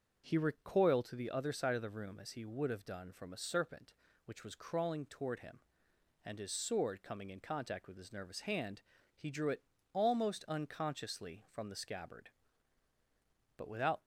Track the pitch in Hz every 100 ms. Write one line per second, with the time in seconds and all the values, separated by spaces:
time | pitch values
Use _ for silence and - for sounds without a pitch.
0 | _ _ - 160 156 - - 190 185 127
1 | - 123 120 135 143 - 131 123 110 107
2 | 101 98 101 120 110 117 143 110 104 92
3 | 90 - 92 92 - 175 165 - - _
4 | _ _ - - 107 - - 170 170 156
5 | 139 - 135 120 76 - _ _ _ _
6 | _ _ - 107 98 - - 226 123 98
7 | - 104 98 95 - 156 123 95 - 95
8 | 90 101 92 - - 202 107 104 _ -
9 | _ _ 151 143 151 131 _ _ _ 190
10 | 220 240 220 196 - 156 151 - 156 139
11 | 110 - 92 92 - - 104 95 - 95
12 | 85 58 - _ _ _ _ _ _ _
13 | _ _ _ _ _ - - 110 139 143